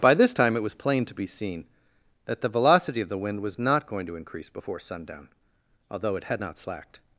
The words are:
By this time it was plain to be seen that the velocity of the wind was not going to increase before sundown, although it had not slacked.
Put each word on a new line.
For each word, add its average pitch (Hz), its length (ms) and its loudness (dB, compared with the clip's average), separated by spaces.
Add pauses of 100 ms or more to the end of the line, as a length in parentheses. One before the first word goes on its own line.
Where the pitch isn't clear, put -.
By 127 140 8
this 247 180 4
time 117 240 4
it 113 80 0
was 107 100 -2
plain 135 320 0
to - 80 -14
be 98 140 -6
seen 87 380 -8 (600)
that 117 140 -4
the - 80 -2
velocity 123 540 4
of 90 80 -4
the 98 80 -4
wind 101 240 -4
was 101 180 -6
not 139 260 2
going 92 200 -6
to 85 100 -8
increase 80 340 -12
before 87 300 -8
sundown, 80 480 -12 (640)
although 101 240 -2
it 87 100 -6
had 113 160 -2
not 92 200 -8
slacked. - 420 -12 (200)